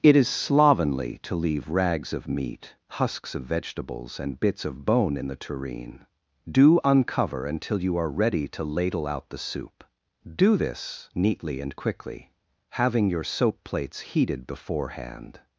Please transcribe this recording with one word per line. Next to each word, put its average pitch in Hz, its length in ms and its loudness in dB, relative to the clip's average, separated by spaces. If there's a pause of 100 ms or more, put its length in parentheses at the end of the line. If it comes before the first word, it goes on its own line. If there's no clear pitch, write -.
It 151 120 10
is 135 120 6
slovenly 82 920 2
to - 140 -6
leave 78 340 -2
rags 87 420 0
of 71 160 -6
meat, 69 460 -6 (140)
husks - 480 -6
of 69 80 -6
vegetables 64 760 -6
and 69 200 -6
bits - 260 0
of 69 180 -6
bone 101 320 2
in 67 120 -4
the 67 80 -6
tureen. 62 720 -8 (420)
Do 139 340 8
uncover 110 640 2
until 80 380 -2
you 90 140 0
are 82 120 0
ready 80 380 0
to - 160 -8
ladle 82 420 -2
out 73 240 -6
the 69 80 -10
soup. - 460 -10 (420)
Do 180 320 2
this - 580 -4
neatly 90 460 0
and 69 160 -6
quickly, - 560 -8 (380)
having 113 400 2
your 82 140 0
soap - 420 0
plates 71 340 -6
heated 80 480 -2
beforehand. 64 920 -8 (160)